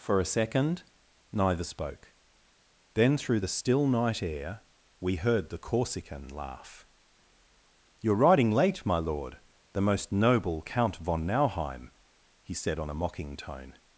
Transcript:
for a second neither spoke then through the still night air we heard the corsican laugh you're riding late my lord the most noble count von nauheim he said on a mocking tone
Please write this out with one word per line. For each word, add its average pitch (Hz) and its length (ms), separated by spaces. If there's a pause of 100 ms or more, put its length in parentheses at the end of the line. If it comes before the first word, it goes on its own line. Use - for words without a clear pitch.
for 101 180
a 92 60
second 135 560 (500)
neither 95 320
spoke - 500 (840)
then 131 240
through 113 220
the 92 100
still 135 360
night 117 380
air 80 380 (400)
we 92 160
heard 101 320
the - 80
corsican 87 720
laugh 69 580 (1120)
you're 107 160
riding 127 380
late 185 320
my 90 140
lord 73 400 (340)
the 98 80
most 101 320
noble 98 480
count 117 340
von 82 320
nauheim 80 640 (500)
he - 120
said 85 260
on 76 100
a 73 60
mocking 78 400
tone 67 420 (220)